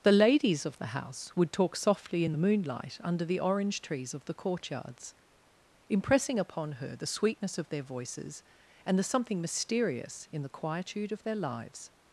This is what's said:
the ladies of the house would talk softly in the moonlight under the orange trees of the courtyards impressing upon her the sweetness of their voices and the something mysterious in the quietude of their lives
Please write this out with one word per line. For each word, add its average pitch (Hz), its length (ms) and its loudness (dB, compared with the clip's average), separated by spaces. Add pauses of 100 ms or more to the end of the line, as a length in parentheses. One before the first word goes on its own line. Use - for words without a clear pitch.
the 202 80 10
ladies 214 540 8
of - 140 -6
the - 80 -6
house 123 480 -8
would 175 160 4
talk 180 240 2
softly 180 500 2
in 160 80 2
the 151 80 0
moonlight 170 640 0
under 175 240 -2
the 175 140 0
orange 202 420 0
trees 131 320 -6
of 143 120 -10
the 170 100 -6
courtyards - 800 -6 (760)
impressing 262 480 2
upon 156 360 -4
her 127 240 -10
the 151 100 -6
sweetness - 500 -2
of 160 120 -6
their 147 140 -4
voices 127 600 -10 (420)
and 185 140 2
the 196 40 2
something 226 380 0
mysterious 170 920 -2
in 151 100 -4
the 139 60 -8
quietude 185 640 -6
of 208 100 -10
their 220 140 -4
lives 120 540 -6 (220)